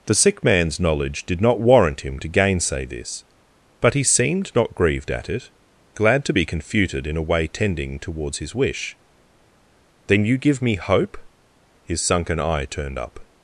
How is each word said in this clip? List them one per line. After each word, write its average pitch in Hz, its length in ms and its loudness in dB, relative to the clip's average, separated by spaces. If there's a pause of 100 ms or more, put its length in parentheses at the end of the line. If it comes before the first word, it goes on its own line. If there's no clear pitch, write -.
The 110 100 0
sick - 280 2
man's 87 360 2
knowledge 76 460 -2
did 90 160 -2
not 117 180 4
warrant 113 420 6
him 67 180 -8
to 80 80 -10
gainsay 87 580 0
this. 62 380 -14 (560)
But 123 140 4
he 143 100 0
seemed 156 520 0
not - 200 2
grieved 73 360 0
at 62 180 -6
it; 104 220 -8 (420)
glad 117 320 2
to 165 80 -2
be 92 140 2
confuted 80 600 -2
in 76 100 -4
a 80 60 -2
way 82 260 0
tending 73 520 -4
towards 78 380 -8
his 73 160 -10
wish. - 440 -4 (1080)
"Then 104 200 4
you 127 120 0
give 135 240 0
me 117 140 0
hope?" 98 420 0 (680)
his 82 180 -6
sunken 85 380 0
eye 76 260 -2
turned 69 340 -8
up. - 300 -10 (160)